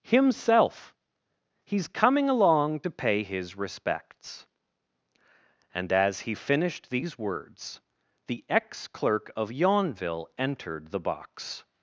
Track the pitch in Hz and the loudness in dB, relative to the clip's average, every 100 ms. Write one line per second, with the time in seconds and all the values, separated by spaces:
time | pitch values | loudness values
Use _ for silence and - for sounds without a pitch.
0 | - 247 269 - - 226 139 - - _ | 4 4 4 2 4 6 4 0 -20 _
1 | _ _ _ _ _ _ _ 202 170 - | _ _ _ _ _ _ _ -2 -2 2
2 | 226 285 277 254 190 156 147 151 180 - | 4 4 2 4 6 4 2 -2 -6 -2
3 | 123 104 98 95 90 98 98 - - 80 | 0 0 -2 -6 -6 -6 -8 -4 -4 -4
4 | _ - - - - _ _ _ _ _ | _ -20 -20 -20 -20 _ _ _ _ _
5 | _ _ _ _ _ _ _ 92 92 92 | _ _ _ _ _ _ _ -8 0 2
6 | 98 95 - 104 - 143 175 - _ 123 | 2 0 -8 -8 -2 0 0 -6 _ -4
7 | 170 - 107 85 - - - - _ _ | -4 -6 -6 -6 -10 -18 -16 -16 _ _
8 | _ _ - 120 - 156 - - - - | _ _ -8 -8 0 -2 -2 -18 -16 -2
9 | 131 107 - - 107 131 180 202 190 98 | 0 0 -2 -6 -6 0 2 2 0 -2
10 | 90 82 80 - 135 135 - 80 78 95 | -4 -4 -8 -4 -4 -4 -8 -8 -6 -4
11 | 85 76 - - - - _ _ | -4 -6 -10 -16 -14 -14 _ _